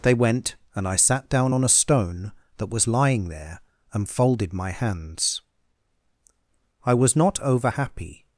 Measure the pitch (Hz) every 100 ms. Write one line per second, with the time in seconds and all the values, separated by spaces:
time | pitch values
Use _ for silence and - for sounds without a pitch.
0 | 127 120 117 123 - - _ - 95 92
1 | - 131 - 135 131 127 131 - - 139
2 | 90 87 101 - _ - 104 113 117 117
3 | 139 123 90 78 78 85 _ _ _ 104
4 | 101 - 151 120 95 92 92 90 120 90
5 | 80 82 - - _ _ _ _ _ _
6 | _ _ _ _ _ _ _ _ - 123
7 | 131 156 180 - 139 127 123 - 139 -
8 | 85 - _